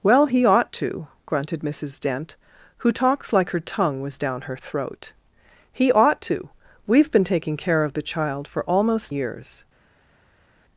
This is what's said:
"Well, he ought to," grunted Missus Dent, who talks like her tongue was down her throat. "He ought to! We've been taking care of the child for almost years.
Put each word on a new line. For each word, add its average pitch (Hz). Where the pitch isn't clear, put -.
"Well, 254
he 247
ought 202
to," 156
grunted 151
Missus 147
Dent, 139
who 233
talks 254
like 185
her 175
tongue 151
was 139
down 131
her 127
throat. -
"He 254
ought 240
to! -
We've 269
been 196
taking 165
care 156
of 147
the 151
child 143
for -
almost 220
years. 131